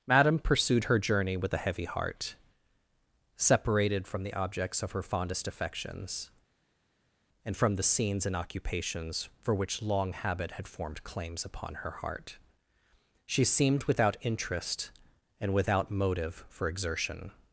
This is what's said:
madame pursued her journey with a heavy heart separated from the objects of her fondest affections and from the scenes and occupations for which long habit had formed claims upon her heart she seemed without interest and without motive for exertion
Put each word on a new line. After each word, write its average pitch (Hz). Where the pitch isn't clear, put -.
madame 143
pursued 123
her 120
journey 98
with 90
a -
heavy 90
heart -
separated 104
from 95
the 101
objects 95
of 101
her 95
fondest 90
affections -
and 104
from 107
the 95
scenes 101
and 95
occupations 85
for 113
which 95
long 98
habit 90
had -
formed 78
claims 85
upon 82
her -
heart -
she -
seemed 139
without 110
interest -
and 101
without 98
motive 92
for -
exertion 85